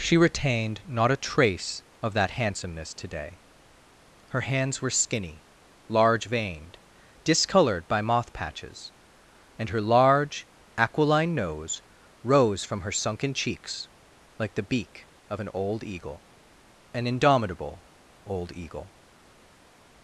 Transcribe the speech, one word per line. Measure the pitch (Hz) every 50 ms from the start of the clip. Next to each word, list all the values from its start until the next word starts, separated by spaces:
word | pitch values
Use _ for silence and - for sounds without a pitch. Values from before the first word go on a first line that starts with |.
| -
She | - 170
retained | 165 170 160 - - 143 139 120 113 113 110 107 - -
not | - 127 113 113 120
a | 135 - -
trace | - - - 135 107 90 80 - - - - - _ _ _
of | - 113 101
that | 107 98 -
handsomeness | - - 117 104 95 - - 90 82 80 80 - -
today. | - - 90 - 78 73 80 87 - - - _ - _ _ - _ _ _ _ _ _ - - _ - -
Her | - 127
hands | - 110 135 135 135 139 135 -
were | 131 123
skinny, | - - - - 131 113 95 80 78 78 - _ _ _ - - - _ _
large | - 110 110 113 113 117 110 -
veined, | 101 120 117 107 98 82 76 78 87 - - - _ _ - - - - - -
discolored | 156 160 - - - - 190 180 120 98 85 -
by | - 113 107
moth | 107 110 117 120 120 -
patches, | - - 104 - - - - - - - - - _ _ _ _ _ _ _ _ - - - - _
and | - 110
her | 95 98 113
large | 104 107 117 123 131 131 139 143 147 147 - - - _ _ _ _ _ _
aquiline | - 113 - - - 151 147 151 151 160 175 170
nose | 139 98 85 76 76 78 78 - - _ _ - _ - - _ _ -
rose | 117 135 143 127 110 101 92 -
from | - 113 101
her | 82 104 92
sunken | - - 113 110 - - 139 135
cheeks | - - - 87 - - - - - - - _ _ _ _ _ - - _ _
like | - 110 104 _
the | - 101
beak | - 131 120 90 - _ - - - _ _ _ _
of | 107 101
an | 104 -
old | - 92 98 98 107 110 104
eagle | 107 98 87 - 76 73 - _ _ _ _ _ _ _ _ _ _ _ _ _ _ -
an | 120 120
indomitable | 123 123 123 147 143 139 123 110 90 87 - 76 73 - - - - _ _ - _ _ _ -
old | - 98 90 87 87
eagle. | - 87 87 82 - 73 90 95 _ _ _ _ _ _ _ _ _ _ _ _ _ _ _ _ _ _ _ _ _ -